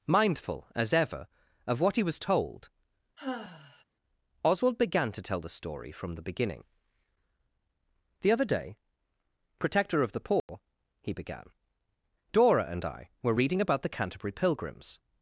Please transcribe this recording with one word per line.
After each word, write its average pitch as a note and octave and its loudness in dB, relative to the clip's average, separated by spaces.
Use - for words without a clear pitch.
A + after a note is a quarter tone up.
Mindful, D#3+ 2
as A#2 2
ever, D#3 0
of A#2 0
what F#3 2
he A3+ 2
was E3+ 2
told, G2 -2
Oswald A#3 2
began E3+ 2
to - -8
tell - -2
the E2 -8
story C#2+ -4
from E2+ -8
the E2 -12
beginning. F2+ -4
'The G3 4
other A#3 2
day, G2 -2
protector E3+ 0
of A#2 0
the A#2 -6
poor,' - -2
he G2 -6
began; D#2+ -10
'Dora G3 6
and F2 -4
I A#1+ -8
were A#2 4
reading D3 2
about E3 0
the - -4
Canterbury G2+ -4
pilgrims... F2 -2